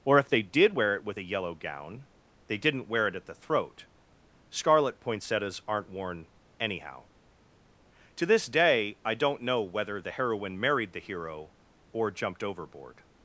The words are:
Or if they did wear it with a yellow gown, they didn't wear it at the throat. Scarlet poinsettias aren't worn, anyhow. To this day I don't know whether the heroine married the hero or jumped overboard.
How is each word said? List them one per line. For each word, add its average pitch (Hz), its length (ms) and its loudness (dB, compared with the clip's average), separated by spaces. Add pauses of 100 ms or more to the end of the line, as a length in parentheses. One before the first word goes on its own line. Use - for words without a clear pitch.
Or 139 160 8
if 135 100 0
they 120 120 4
did 165 360 4
wear 104 200 2
it - 80 -10
with 104 160 -6
a 98 60 -8
yellow 90 300 -4
gown, 78 520 -12 (400)
they 110 120 -4
didn't 135 300 0
wear 110 200 2
it 92 80 -4
at 92 100 -12
the 78 80 -14
throat. - 520 -4 (640)
Scarlet 151 500 2
poinsettias 107 640 -4
aren't 104 240 -4
worn, 90 380 -8 (320)
anyhow. 76 460 -6 (1080)
To 170 100 -2
this 214 200 4
day 120 580 2
I 113 100 0
don't 143 280 0
know 123 200 0
whether 101 380 -4
the 87 120 -8
heroine 101 500 -4
married 120 320 0
the 90 80 -10
hero 80 540 -10 (380)
or 110 200 -2
jumped 104 320 -6
overboard. 76 580 -10 (220)